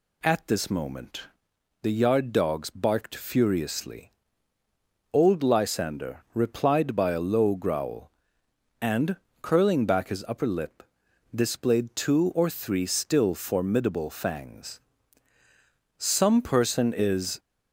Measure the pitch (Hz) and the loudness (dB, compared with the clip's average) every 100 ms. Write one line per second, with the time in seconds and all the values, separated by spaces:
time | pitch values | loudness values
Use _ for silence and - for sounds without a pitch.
0 | _ _ 165 165 - 104 - 92 71 65 | _ _ 0 0 0 -2 0 -4 -4 -10
1 | 62 - - _ _ _ _ _ 110 110 | -14 -18 -18 _ _ _ _ _ -4 2
2 | 120 135 127 110 82 78 - 95 110 107 | 4 2 2 0 2 -2 -6 -2 0 0
3 | - - - 127 113 90 73 - 65 57 | -4 -16 -2 2 4 2 -2 -8 -10 -16
4 | - _ _ _ _ _ _ _ _ _ | -20 _ _ _ _ _ _ _ _ _
5 | _ 143 175 185 135 113 104 - 82 71 | _ 4 4 4 2 2 2 -4 -6 -6
6 | 65 65 _ 113 117 - 143 147 147 107 | -10 -12 _ -4 -4 0 2 2 0 0
7 | 92 85 90 110 107 98 95 76 65 58 | 0 0 0 2 2 0 -2 -4 -6 -10
8 | - _ _ _ _ _ _ _ 117 110 | -18 _ _ _ _ _ _ _ -2 0
9 | 160 190 _ _ - 165 202 165 104 92 | -2 -4 _ _ 0 2 4 2 2 0
10 | - 95 - 123 131 85 78 _ - _ | 0 -8 -6 -4 -2 -2 -6 _ -20 _
11 | _ _ _ 113 117 - 127 117 120 - | _ _ _ -2 -2 -2 0 0 0 -6
12 | - 147 175 165 170 - - 95 92 - | 0 2 2 0 -2 -2 -2 -2 0 -4
13 | - 151 104 82 - 95 95 117 120 85 | 0 2 2 0 -2 -2 0 0 0 -4
14 | 78 - 101 76 64 55 - - _ _ | -8 -6 -6 -6 -12 -18 -18 -20 _ _
15 | _ _ _ _ _ _ _ _ _ _ | _ _ _ _ _ _ _ _ _ _
16 | - - 196 233 240 127 117 - 120 101 | -4 2 4 4 4 2 2 0 0 0
17 | 104 95 92 - _ _ _ | 0 0 -2 -10 _ _ _